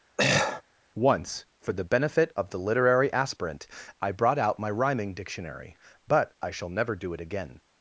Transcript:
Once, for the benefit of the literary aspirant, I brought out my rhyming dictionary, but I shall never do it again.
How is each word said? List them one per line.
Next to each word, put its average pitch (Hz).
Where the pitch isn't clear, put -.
Once, 107
for -
the 95
benefit 147
of 95
the 95
literary 127
aspirant, 92
I 98
brought 117
out 107
my 107
rhyming 110
dictionary, 85
but 147
I 90
shall -
never 107
do 90
it 80
again. 85